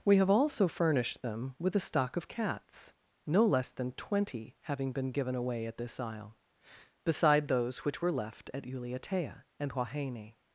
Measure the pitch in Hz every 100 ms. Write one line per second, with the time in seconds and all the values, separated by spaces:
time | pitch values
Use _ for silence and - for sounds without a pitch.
0 | - 196 190 208 294 - 180 - 170 143
1 | 117 - 117 107 131 - 175 190 - 147
2 | 127 - - - 208 113 _ - - _
3 | _ _ - 175 226 131 123 - 127 -
4 | - 202 208 113 113 _ - 139 135 131
5 | 131 127 127 127 123 120 113 - 120 -
6 | 117 110 107 - _ _ - - - _
7 | - 156 160 147 147 127 120 - 147 -
8 | 175 143 107 - - 139 127 131 123 127
9 | - 190 139 113 _ _ 143 131 117 143
10 | 139 120 107 _ _